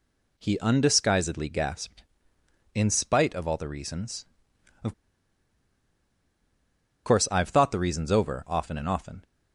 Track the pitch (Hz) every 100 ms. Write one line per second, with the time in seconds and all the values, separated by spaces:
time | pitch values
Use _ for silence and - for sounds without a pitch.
0 | _ _ _ _ - 101 110 135 143 -
1 | - 95 85 78 76 82 73 73 - -
2 | _ _ _ _ _ _ _ 107 104 -
3 | - 123 156 - 82 80 76 73 71 78
4 | 117 - - _ _ _ _ _ 110 -
5 | _ _ _ _ _ _ _ _ _ _
6 | _ _ _ _ _ _ _ _ _ _
7 | - 110 - 95 87 143 143 95 90 78
8 | 78 107 78 65 71 85 - 78 78 92
9 | - 87 _ _ _